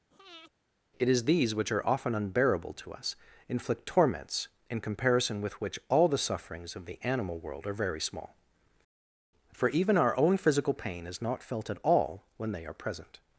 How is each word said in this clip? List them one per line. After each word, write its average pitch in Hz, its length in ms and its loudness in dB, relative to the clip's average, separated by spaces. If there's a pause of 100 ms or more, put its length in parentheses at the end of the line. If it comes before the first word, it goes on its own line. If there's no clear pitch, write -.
(1000)
It 123 100 2
is 123 160 2
these 131 300 2
which 107 180 0
are 101 140 0
often 123 280 0
unbearable 101 600 0
to - 180 -14
us, - 240 -8 (320)
inflict 120 380 -4
torments 107 640 2 (220)
in 113 100 -4
comparison 120 600 2
with 104 200 -4
which 98 180 -4 (100)
all 160 200 6
the 143 100 2
sufferings 87 580 -6
of 92 80 -10
the 85 180 -10
animal 110 360 0
world 76 280 -8
are 101 80 -2
very 92 260 -2
small; - 360 -8 (1160)
for 123 180 0
even 185 260 2
our 127 200 4
own 175 200 4
physical 143 360 2
pain 87 320 -6
is 90 160 -8
not 117 220 -2
felt 110 260 -6
at 101 140 -4
all 120 400 2 (140)
when 110 160 -4
they 82 120 -6
are 78 100 -8
present. - 440 -8 (200)